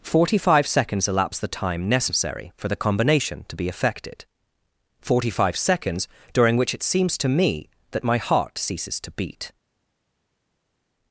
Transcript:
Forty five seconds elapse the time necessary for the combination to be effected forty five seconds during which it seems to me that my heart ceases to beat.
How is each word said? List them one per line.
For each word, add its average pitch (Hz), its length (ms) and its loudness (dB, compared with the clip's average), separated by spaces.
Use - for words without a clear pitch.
Forty 170 360 2
five 151 280 4
seconds 107 420 0
elapse 95 320 0
the 104 80 -4
time 90 400 -2
necessary - 680 -2
for - 100 -8
the 98 80 0
combination 113 720 0
to - 80 -10
be 90 140 -2
effected - 560 -6
forty 123 280 0
five 95 280 0
seconds 95 500 -2
during 117 240 6
which 123 160 0
it - 100 -6
seems 185 340 0
to 135 120 -2
me 131 400 0
that - 140 -4
my 120 120 2
heart - 400 0
ceases - 440 -6
to - 100 -14
beat. - 400 -8